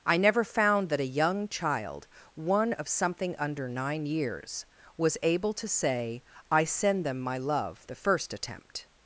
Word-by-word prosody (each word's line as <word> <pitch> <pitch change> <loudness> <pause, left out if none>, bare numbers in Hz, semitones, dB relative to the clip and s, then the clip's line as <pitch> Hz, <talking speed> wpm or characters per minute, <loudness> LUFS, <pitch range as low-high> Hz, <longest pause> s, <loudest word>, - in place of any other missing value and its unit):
I 170 - +5
never 210 +5 +6
found 205 -3 +3
that 145 -1 +1
a 140 - 0
young 160 +10 +1
child 125 - -3 0.3
one 200 +8 +2
of 150 -1 -7
something 180 0 0
under 145 -3 -4
nine 140 +5 -3
years 150 -3 -4 0.3
was 160 -1 +2
able 175 +6 +2
to 220 +1 -6
say, 120 - 0 0.3
"I 155 0 +6
send 195 +3 +1
them 130 -2 -2
my 130 0 -3
love" 140 +2 -3
the - - -10
first - - +1
attempt. - - -9
155 Hz, 165 wpm, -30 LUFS, 135-190 Hz, 0.3 s, never